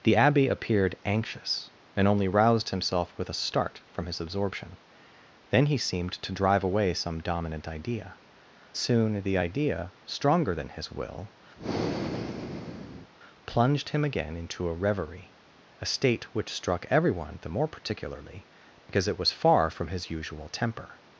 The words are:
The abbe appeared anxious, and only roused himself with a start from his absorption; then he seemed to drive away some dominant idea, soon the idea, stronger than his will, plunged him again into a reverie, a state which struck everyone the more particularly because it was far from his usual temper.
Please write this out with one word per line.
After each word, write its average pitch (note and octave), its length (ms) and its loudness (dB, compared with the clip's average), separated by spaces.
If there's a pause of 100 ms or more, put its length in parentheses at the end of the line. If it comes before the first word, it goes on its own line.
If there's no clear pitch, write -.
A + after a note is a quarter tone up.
The A2 120 8
abbe C#3 320 6
appeared G2+ 580 2
anxious, - 640 -2 (260)
and G2 120 6
only G2+ 200 4
roused G#2+ 420 4
himself F2+ 480 -2
with F2+ 120 -4
a - 60 -6
start - 500 -4
from - 220 -6
his E2+ 120 -8
absorption; F#2 580 -6 (760)
then C3+ 160 6
he D3 100 2
seemed F2 360 -2
to - 180 -8
drive F#2+ 320 4
away F#2+ 320 2
some E2 260 -4
dominant E2 460 -4
idea, F2+ 480 -8 (600)
soon A2 460 2
the F#2+ 160 2
idea, F2+ 560 0 (100)
stronger C#3+ 500 2
than C#2+ 140 -4
his - 240 -10
will, D#2+ 380 -8 (2250)
plunged C3+ 440 2
him D3+ 140 0
again E2 320 -4
into E2+ 300 -6
a E2 80 0
reverie, F#2 600 -2 (440)
a G#2+ 60 -6
state - 380 0 (100)
which G#2+ 180 -4
struck - 380 -2
everyone F2+ 520 0
the - 80 -8
more B2 180 -2
particularly D2 800 -10 (340)
because F#2 240 0
it F#2 120 -2
was F2 120 0
far A2+ 400 4
from D#2+ 180 -6
his F2 220 -6
usual D#2 380 -8
temper. - 520 -6 (200)